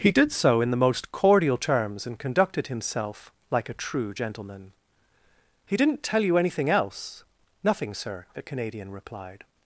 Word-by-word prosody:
He 200 - +7
did 285 +7 +5
so 115 - +4
in 120 +1 +1
the 120 - 0
most 130 -1 +1
cordial 195 -11 +5
terms 110 -7 -1
and 120 -2 -9
conducted 150 - +1
himself 110 -3 -6 0.2
like - - -1
a - - -8
true 100 -3 -5
gentleman." 100 -4 -9 0.9
"He 200 - -2
didn't 290 +1 +2
tell 220 -5 +1
you 175 -3 +3
anything 175 0 +1
else?" - - -1 0.4
"Nothing, 205 - 0
sir," 95 -2 -8
the - - -10
Canadian 110 -7 -8
replied. 95 -1 -14
120 Hz, 160 wpm, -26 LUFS, -, 0.9 s, He